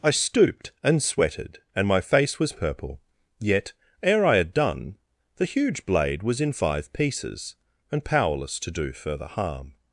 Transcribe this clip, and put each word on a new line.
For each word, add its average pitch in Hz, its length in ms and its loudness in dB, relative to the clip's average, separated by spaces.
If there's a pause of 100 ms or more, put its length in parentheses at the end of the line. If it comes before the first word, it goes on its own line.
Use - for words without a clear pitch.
I 151 80 4
stooped - 600 2 (100)
and 156 200 4
sweated, - 560 0 (180)
and 98 100 2
my 95 140 4
face 143 400 2
was 156 120 0
purple, 69 480 -6 (400)
yet, 101 340 0 (280)
ere 208 220 2
I 143 120 4
had 85 180 2
done, 80 420 -2 (400)
the 180 100 0
huge 269 400 -2
blade 78 380 0
was 120 180 -2
in 147 120 -2
five 76 400 -2
pieces, - 640 -6 (340)
and 151 140 -4
powerless 78 560 0
to - 100 -8
do 76 220 -4
further 71 340 -8
harm. 69 480 -8 (180)